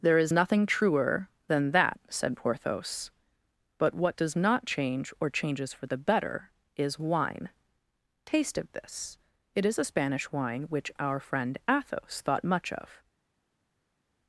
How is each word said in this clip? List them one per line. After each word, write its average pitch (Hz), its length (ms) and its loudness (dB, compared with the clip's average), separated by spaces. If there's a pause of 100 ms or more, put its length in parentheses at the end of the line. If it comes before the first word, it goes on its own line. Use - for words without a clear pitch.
"There 165 160 6
is 160 160 4
nothing 185 340 4
truer 175 640 2 (200)
than 143 220 2
that," 180 280 4 (100)
said - 280 -2
Porthos; - 720 -4 (680)
"but 151 160 2
what 170 220 0
does 160 200 0
not 208 280 2
change, 131 540 -4
or 156 100 -2
changes 135 440 -4
for - 140 -12
the 131 100 -2
better, 175 540 -2 (260)
is 143 220 -2
wine. 156 500 -2 (760)
Taste - 320 -2
of - 160 -6
this; - 440 -12 (380)
it 196 100 0
is 214 120 2
a - 80 0
Spanish 139 480 -2
wine 131 340 -2
which 151 340 -4
our 139 200 -2
friend 135 380 -2 (120)
Athos - 520 -2
thought - 240 0
much 175 280 0
of." - 300 -12 (1300)